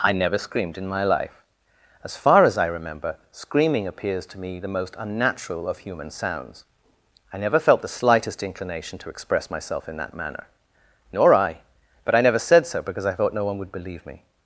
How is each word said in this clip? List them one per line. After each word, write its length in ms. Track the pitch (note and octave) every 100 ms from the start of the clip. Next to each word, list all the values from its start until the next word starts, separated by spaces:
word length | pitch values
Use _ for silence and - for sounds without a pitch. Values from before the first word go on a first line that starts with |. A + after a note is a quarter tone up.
"I 100 | G2
never 260 | F#2+ F2+ G2+
screamed 400 | - B2 F2+ E2
in 80 | F#2+
my 160 | F#2+
life, 400 | G2 D#2 - - _ _ _ _ _ _
as 120 | -
far 280 | - C#3 F#3+
as 140 | D#3 G2+
I 80 |
remember. 520 | E2+ E2+ E2 D#2 E2 D#2+ _
Screaming 560 | - - C#3+ D#3+ C3+
appears 400 | F#2+ - G#2 F#2 -
to 120 | G2
me 200 | F#2 F2+
the 80 | G2
most 280 | F#2+ F#2 -
unnatural 720 | G#2+ G#2+ B2 - - E2+ F2
of 80 | -
human 320 | G2+ E2+ D2+
sounds. 540 | - G2+ D#2+ A#1+ G#1 _ _ _ _ _ _ _
I 60 | G2
never 220 | G#2 D3+
felt 240 | D#3 B2
the 160 | G2+ -
slightest 420 | B2 A#2 G#2+ -
inclination 560 | G2 F2+ F#2 E2+ - -
to 140 | E2+
express 400 | - - E2+ -
myself 360 | D#2+ - D2 -
in 100 | D#2
that 200 | C2+ -
manner." 300 | D#2 C2+ - _ _ _ _ _ _
"Nor 220 | F#2 D#3+
I: 260 | A2 F#2+ E2 _ _ _ _
but 120 | -
I 60 | A2+
never 180 | B2 A2+
said 260 | - E3+
so, 160 | D3 E2+
because 240 | D2+ F#2+
I 80 | G2
thought 220 | F#2 G#2
no 100 | G#2
one 140 | G2+ G2
would 120 | F#2+
believe 320 | F#2+ F2+ F2 -
me." 160 | C#2 _ _